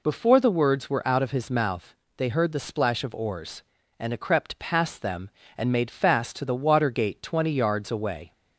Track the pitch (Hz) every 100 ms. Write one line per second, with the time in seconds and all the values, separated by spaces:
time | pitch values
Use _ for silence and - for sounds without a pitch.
0 | 156 - 226 262 240 170 139 135 - 135
1 | 131 131 131 135 - 123 107 90 - _
2 | _ - 127 131 170 147 - - 127 120
3 | 131 - 110 90 80 - _ _ _ _
4 | 117 117 - 165 - - - 170 165 -
5 | 104 90 95 _ - - 123 123 120 -
6 | 180 127 117 - 131 127 147 151 147 120
7 | 107 - - 160 160 143 110 104 98 110
8 | 104 78 78 _ _